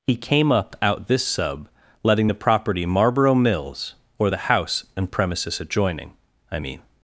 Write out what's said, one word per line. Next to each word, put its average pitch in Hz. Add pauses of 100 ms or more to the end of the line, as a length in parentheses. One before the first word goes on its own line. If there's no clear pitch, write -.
"He 123
came 151
up 107
out 104
this 123
sub 76 (360)
letting 107
the 104
property 104
Marlborough 123
Mills, 92 (220)
or 101
the 92
house - (120)
and 95
premises 87
adjoining, 85 (360)
I 82
mean. 67 (240)